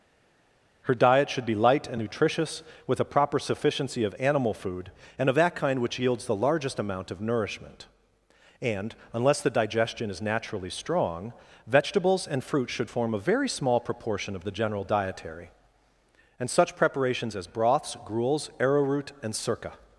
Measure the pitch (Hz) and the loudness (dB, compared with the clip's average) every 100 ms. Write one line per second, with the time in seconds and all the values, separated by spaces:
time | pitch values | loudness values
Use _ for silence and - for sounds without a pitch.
0 | _ _ _ _ _ _ _ _ - 120 | _ _ _ _ _ _ _ _ -2 4
1 | 131 131 143 - 117 104 117 147 - 123 | 6 6 2 -2 -2 4 4 4 0 -6
2 | 107 - 156 - 156 - - - - 127 | -6 0 0 2 -4 -6 -16 -16 -4 -2
3 | 117 143 143 143 - 120 151 - 135 127 | 2 2 2 0 -2 0 0 0 -4 -2
4 | 104 - 131 147 120 98 98 90 90 - | -2 0 0 2 0 -2 -6 -8 -12 -18
5 | - - 135 131 175 170 143 131 120 - | -20 -2 4 6 4 2 -2 0 -2 0
6 | 123 120 - 101 123 160 135 - 104 95 | 0 0 0 2 2 2 -2 -4 -4 -6
7 | 92 92 110 120 98 - 76 - - _ | -6 -6 -2 -2 -2 -6 -14 -20 -20 _
8 | _ _ _ _ _ _ 131 101 110 - | _ _ _ _ _ _ -4 -2 -6 -10
9 | - 117 131 147 147 120 107 113 113 - | -8 2 2 4 2 2 0 0 0 -2
10 | 110 92 107 110 - 104 90 - - 175 | -6 -4 -2 -4 -4 -8 -8 -10 -2 0
11 | 104 85 107 - - - - 131 - 202 | 0 -4 -10 -14 -20 -20 4 4 4 2
12 | 180 190 - 131 - 151 123 - 113 - | 2 2 0 -4 0 0 0 -4 -4 -2
13 | 117 107 110 240 269 - 135 120 - - | 0 0 0 0 0 -2 0 0 0 -6
14 | 117 101 - 95 95 98 110 104 92 104 | -4 -4 -4 -6 -8 -4 -2 -2 0 0
15 | 95 92 85 82 85 _ _ _ _ _ | 0 -6 -12 -14 -16 _ _ _ _ _
16 | _ _ _ _ 127 - 175 - 156 139 | _ _ _ _ 0 4 2 4 2 2
17 | 127 120 120 104 87 113 113 143 - - | 0 0 -4 -6 -8 0 4 2 0 -12
18 | - 110 123 151 - - 127 143 139 143 | -6 -2 0 0 -4 0 2 4 2 0
19 | 139 - 110 107 - 104 82 - - | -4 -10 -8 -4 -4 -4 -6 -14 -20